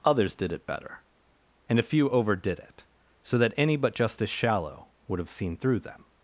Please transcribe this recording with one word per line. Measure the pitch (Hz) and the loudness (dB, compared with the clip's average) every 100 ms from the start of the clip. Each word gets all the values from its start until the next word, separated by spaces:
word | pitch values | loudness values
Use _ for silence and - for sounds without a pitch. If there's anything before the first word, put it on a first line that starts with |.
Others | - 139 95 | 4 4 2
did | - 90 | 0 -4
it | 80 | -4
better; | - - - - _ _ _ _ _ _ - | -6 -10 -10 -18 _ _ _ _ _ _ 0
and | 117 | 0
a | |
few | 113 156 139 | 2 2 2
overdid | 123 107 98 95 85 | 2 2 0 -2 -6
it, | - - _ _ _ _ | -10 -20 _ _ _ _
so | - 123 | -2 2
that | 117 - | 2 2
any | 151 | 0
but | 151 131 | 2 0
Justice | - 113 - 110 | 0 -2 0 -4
Shallow | - 117 104 76 65 - _ - | 0 2 2 -2 -10 -20 _ -6
would | 87 | -6
have | 85 | -6
seen | - 92 85 | -6 -6 -2
through | 131 113 | 0 0
them. | - - - _ | -4 -18 -20 _